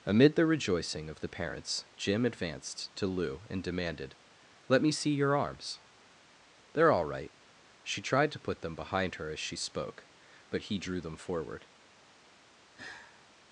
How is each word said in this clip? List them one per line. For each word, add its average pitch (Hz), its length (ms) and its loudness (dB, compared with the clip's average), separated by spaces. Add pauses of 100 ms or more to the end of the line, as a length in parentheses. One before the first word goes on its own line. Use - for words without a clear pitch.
Amid 131 320 8
the 165 120 6
rejoicing 87 640 0
of 73 80 -12
the 85 100 -6
parents - 560 -6 (140)
Jim 104 260 2
advanced - 720 -4
to 104 100 -2
Lou 87 440 -2
and 95 120 -4
demanded: 85 540 -4 (500)
"Let 127 140 4
me 151 120 4
see 147 200 -2
your 143 240 2
arms." 76 440 -4 (920)
"They're 156 180 6
all 95 140 4
right" 69 300 -6 (500)
She - 160 -6
tried 139 320 2
to - 80 -12
put - 220 -4
them 82 140 -6
behind 87 400 -2
her 78 140 -6
as 78 100 -6
she - 180 -6
spoke, - 500 -8 (400)
but 90 140 -4
he 101 160 -4
drew 90 240 -4
them 80 160 -10
forward. 78 480 -6 (1900)